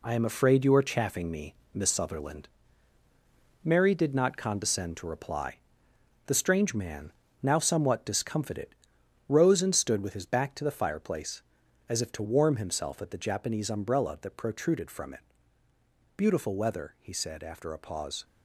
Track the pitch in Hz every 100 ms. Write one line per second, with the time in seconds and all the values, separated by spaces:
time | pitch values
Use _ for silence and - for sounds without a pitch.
0 | 113 117 113 - 131 135 135 135 139 -
1 | 107 - 85 80 73 _ _ 101 95 -
2 | 80 78 73 76 - _ _ _ _ _
3 | _ _ _ _ _ _ 160 170 196 180
4 | 156 135 127 - 113 104 92 - 87 82
5 | 85 78 - 76 67 - _ _ _ _
6 | _ _ - 135 - 190 208 107 90 73
7 | 76 _ _ _ 131 156 - 165 139 113
8 | - 104 - 156 - - - _ _ _
9 | _ _ - 143 180 196 190 180 - 107
10 | 98 101 90 123 139 - 147 - 87 76
11 | - 80 76 - _ _ _ _ - 117
12 | 120 - 104 127 156 123 95 - 76 -
13 | - 87 110 98 120 107 101 104 101 135
14 | 90 80 95 - 113 - - 165 76 -
15 | 69 65 _ _ _ _ _ _ _ _
16 | _ - 208 175 - 98 110 92 73 _
17 | - 92 - 80 80 80 85 78 - 78
18 | 73 - - _